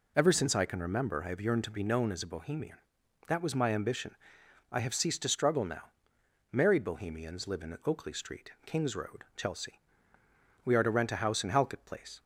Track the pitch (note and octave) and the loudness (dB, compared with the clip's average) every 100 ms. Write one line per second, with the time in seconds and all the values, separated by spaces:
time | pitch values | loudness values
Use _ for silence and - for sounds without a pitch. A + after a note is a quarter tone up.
0 | _ D3 E3 D#3+ C3+ G#2+ F#2 F#2+ F2 G#2+ | _ 4 4 4 2 2 2 0 0 0
1 | C3 D2+ F2+ F2+ G#2 A#2 G#2+ G#2+ G2+ A#2+ | 0 -2 -4 -2 0 0 0 -4 0 2
2 | A2+ F2+ F2+ E2+ - D3+ A#2 - _ _ | 2 -2 -6 -8 -6 -6 -8 -14 _ _
3 | _ _ - E3+ E3+ C3 A#2+ G#2+ G#2 B2+ | _ _ -4 -2 0 2 2 2 0 -2
4 | - - - - - - _ A#2+ A#2 - | -6 -14 -20 -20 -20 -20 _ -4 -2 -2
5 | E3+ - C3+ - C#3+ D3+ F#2 D#2+ - _ | -2 -2 -2 2 2 2 -2 -6 -12 _
6 | _ _ _ _ _ A#2 F#3 F#3 G2 D#2+ | _ _ _ _ _ 2 4 4 0 -6
7 | F2 D#2+ D#2+ F2+ - F#2 D#2+ E2+ - D#3+ | -6 -8 -10 -8 -4 -6 -6 -4 -4 -2
8 | - - - - - - - D#3+ D3 G2 | -6 -8 -10 -12 -14 -20 -4 -2 -2 -4
9 | - - - - G#2 E2+ - - _ _ | -8 -12 -18 -6 -4 -4 -12 -14 _ _
10 | _ - _ _ _ _ - A#2+ A2+ A2+ | _ -20 _ _ _ _ 4 4 6 4
11 | A2+ G#2 A2 A2 G2 C3+ C3 - - - | 2 0 0 0 2 4 2 -2 -10 -12
12 | - - | -12 -18